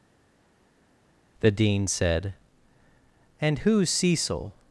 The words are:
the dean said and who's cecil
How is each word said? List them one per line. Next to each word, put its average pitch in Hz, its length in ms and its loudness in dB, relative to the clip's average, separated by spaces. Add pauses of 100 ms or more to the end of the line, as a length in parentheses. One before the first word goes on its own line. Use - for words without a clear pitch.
(1400)
the 110 100 4
dean 101 360 0
said 92 460 -2 (1080)
and 151 160 0
who's 208 340 2
cecil 104 640 -2 (200)